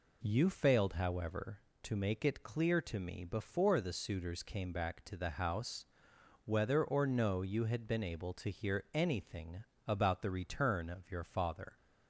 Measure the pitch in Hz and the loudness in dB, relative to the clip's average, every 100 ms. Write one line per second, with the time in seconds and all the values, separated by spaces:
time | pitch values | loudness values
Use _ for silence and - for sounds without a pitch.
0 | _ _ 104 110 185 - 143 120 98 87 | _ _ 0 4 4 4 6 6 4 2
1 | 90 90 82 87 - 104 _ _ - 104 | 0 0 -2 -4 -8 -12 _ _ -4 0
2 | 98 110 147 - - 151 170 175 - 104 | 0 2 0 -2 -8 0 2 2 0 -4
3 | 87 90 87 110 - - 196 160 90 - | -4 -8 -4 -4 -2 2 4 4 0 -4
4 | - 98 87 85 - 101 90 85 82 - | -4 -2 -2 -6 -6 -6 -4 -2 -2 -4
5 | - 90 87 73 87 92 120 - - _ | -12 -6 -4 -2 -2 -2 -4 -10 -14 _
6 | - - - - - 107 107 147 147 139 | -20 -20 -20 -16 0 0 4 2 2 2
7 | 139 123 110 92 95 107 113 117 110 113 | 2 4 4 2 0 0 0 -2 0 -2
8 | 95 82 90 - 104 - 101 98 - 147 | 0 -2 -6 -4 -6 -2 0 0 0 0
9 | 175 113 - 85 82 87 - _ - 101 | 0 0 -4 -10 -8 -12 -14 _ -4 2
10 | 101 90 98 92 92 - 139 95 82 90 | 4 2 0 -2 -4 -2 0 0 -2 -8
11 | - 87 85 98 87 80 - - _ _ | -6 -8 -4 -2 -2 -2 -12 -14 _ _